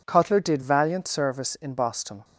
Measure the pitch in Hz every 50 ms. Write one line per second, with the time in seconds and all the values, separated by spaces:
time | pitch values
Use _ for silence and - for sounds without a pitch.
0 | _ - - 175 170 - 202 202 - 180 156 135 131 131 143 139 151 160 175 185
1 | 175 - - 160 143 135 123 135 127 - - - - 139 131 127 123 117 110 -
2 | - - 107 101 107 _ _